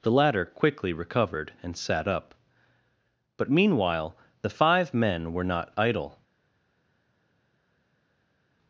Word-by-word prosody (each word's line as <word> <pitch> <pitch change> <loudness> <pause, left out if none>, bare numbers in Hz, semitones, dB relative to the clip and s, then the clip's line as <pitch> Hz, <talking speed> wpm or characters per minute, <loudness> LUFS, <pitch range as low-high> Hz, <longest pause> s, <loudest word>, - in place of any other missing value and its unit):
The 110 - +2
latter 145 +4 +4
quickly 140 - -1
recovered 85 +1 -2
and 85 0 -10
sat 85 - -2
up. - - -3 1.0
But - - -3
meanwhile 90 - +3 0.2
the - - -2
five 170 -1 +3
men 90 -8 0
were 90 +2 -3
not 85 -2 -3
idle. 105 +1 0
105 Hz, 105 wpm, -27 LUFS, -, 1.0 s, latter